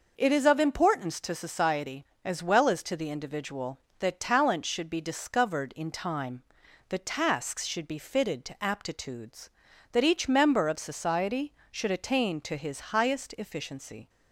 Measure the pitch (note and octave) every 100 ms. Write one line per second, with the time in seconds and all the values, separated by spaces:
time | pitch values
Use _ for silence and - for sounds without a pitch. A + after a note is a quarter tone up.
0 | _ - C4+ D4 C#4 C#4+ D4+ - F4 G4
1 | F3+ - - E3+ E3+ - E3 D3 C#3+ C3+
2 | - _ - F3 E3+ G#3 C#4+ E3+ - E3
3 | D#3 D3 C#3+ D3 C#3+ C#3 B2+ C3 _ _
4 | F#3 F3+ - B3 D4 E3+ - - E3 E3
5 | D#3+ D#3+ - B3 A#3+ D#3+ C3+ - D#3+ -
6 | F3+ D3+ C3 B2 _ _ - - _ F#3
7 | - - D#4+ C#3 - - - - D3+ D#3
8 | - - A3+ C3 - - G3+ G#3 - -
9 | - A#2+ A2+ - - _ _ - _ A#3+
10 | C#4+ F4 - C4 D4+ A#3+ D#3 D#3 - -
11 | F3 E3+ G3 B3+ D4 _ _ - G#3+ F#3
12 | - C4 A3 D#3 - D3 D3+ C#3 - G#3+
13 | A#3+ C4+ - - G#3 D3+ - C3+ - A2
14 | A2+ _ _